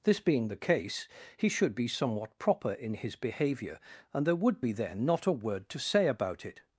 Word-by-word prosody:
This 210 Hz, -1 st, +5 dB
being 150 Hz, -, +3 dB
the 100 Hz, -, -6 dB
case, 450 Hz, -, 0 dB, 0.3 s
he 215 Hz, -, +3 dB
should 200 Hz, -1 st, +2 dB
be 120 Hz, -1 st, 0 dB
somewhat 110 Hz, -4 st, -2 dB
proper -, -, +2 dB
in 110 Hz, -2 st, -5 dB
his -, -, -7 dB
behaviour, 140 Hz, +3 st, -2 dB, 0.3 s
and 140 Hz, +1 st, 0 dB
there 170 Hz, +1 st, +5 dB
would 210 Hz, +4 st, +2 dB
be 120 Hz, -3 st, 0 dB
then 100 Hz, +2 st, -4 dB
not 165 Hz, +4 st, +2 dB
a 190 Hz, -, +5 dB
word 105 Hz, -, -4 dB
to -, -, -7 dB
say -, -, +4 dB
about -, -, -2 dB
it! -, -, -12 dB
140 Hz, 210 wpm, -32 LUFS, 110-185 Hz, 0.3 s, This